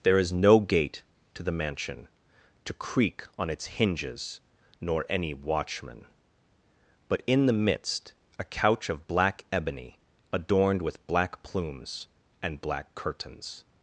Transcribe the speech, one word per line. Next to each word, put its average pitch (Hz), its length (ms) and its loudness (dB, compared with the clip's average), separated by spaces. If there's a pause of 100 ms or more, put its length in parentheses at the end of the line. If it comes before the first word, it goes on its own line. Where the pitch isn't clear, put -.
There 92 140 6
is 90 160 2
no 101 260 8
gate 90 440 0 (320)
to - 80 -12
the 85 80 -2
mansion, 73 560 -6 (580)
to - 80 -10
creak - 500 0 (140)
on 90 120 -2
its 78 180 -6
hinges, 76 760 -2 (380)
nor 80 300 -2
any 87 240 -2
watchman; 71 720 -6 (1000)
but - 200 -2
in 135 180 4
the 127 80 4
midst - 600 -2 (260)
a - 40 -8
couch - 460 0
of 80 180 -6
black 90 440 0
ebony, 76 480 -6 (320)
adorned 95 500 2
with 80 260 -6
black 87 360 0
plumes - 640 -8 (340)
and 78 200 -6
black 71 340 -6
curtains. - 680 -10 (180)